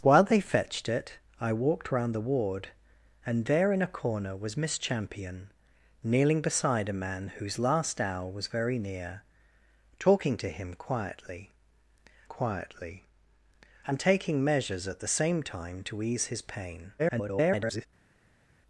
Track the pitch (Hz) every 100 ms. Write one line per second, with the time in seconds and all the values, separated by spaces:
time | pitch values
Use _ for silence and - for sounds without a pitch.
0 | 135 151 196 220 - 113 - - - 117
1 | - - _ - 113 110 135 175 - 127
2 | 120 113 113 135 101 95 - - _ -
3 | _ _ - 117 113 151 196 190 180 -
4 | 127 107 95 95 107 147 156 - - 117
5 | 101 104 92 92 98 _ _ _ _ _
6 | 113 123 143 156 156 - 147 117 104 98
7 | 95 95 95 - 101 104 123 160 156 -
8 | 101 92 92 101 101 117 117 127 98 92
9 | 87 92 _ _ _ _ _ _ _ -
10 | 185 196 147 107 98 - 92 87 - 127
11 | 95 - - 90 98 _ _ _ _ _
12 | - - - - 120 92 87 - 85 90
13 | _ _ _ _ _ _ - - - 139
14 | 185 190 - 147 139 147 117 92 95 90
15 | 107 - 156 175 - 90 85 90 92 104
16 | 113 120 - 117 - - 90 85 87 -
17 | 165 120 104 98 160 107 110 110 - _
18 | _ _ _ _ _ _